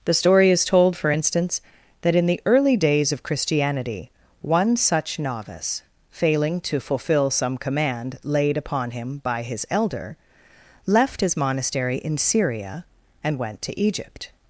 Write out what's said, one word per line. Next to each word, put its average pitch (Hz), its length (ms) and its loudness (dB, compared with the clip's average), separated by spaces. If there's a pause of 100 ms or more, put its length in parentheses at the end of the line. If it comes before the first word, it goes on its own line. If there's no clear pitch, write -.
The 170 80 2
story 190 360 6
is 180 160 4
told, 180 300 4
for 151 160 0
instance, 156 520 -2 (420)
that 170 120 2
in 175 120 4
the 175 200 0
early 269 300 4
days 147 360 2
of 139 100 -6
Christianity 139 880 -2 (300)
one 180 360 2
such - 420 -2
novice, 117 640 -6 (280)
failing 156 500 0
to 143 200 -4
fulfill 139 500 0
some 127 280 -2
command 127 640 -4
laid 147 340 0
upon 131 360 -4
him 123 300 -8
by 120 200 -4
his 117 280 -6
elder, 151 460 -2 (680)
left 226 360 2
his 180 180 0
monastery 131 600 -2
in 151 200 -4
Syria 123 680 -2 (380)
and 147 160 -2
went 107 240 -8
to - 160 -8
Egypt. - 500 -4 (200)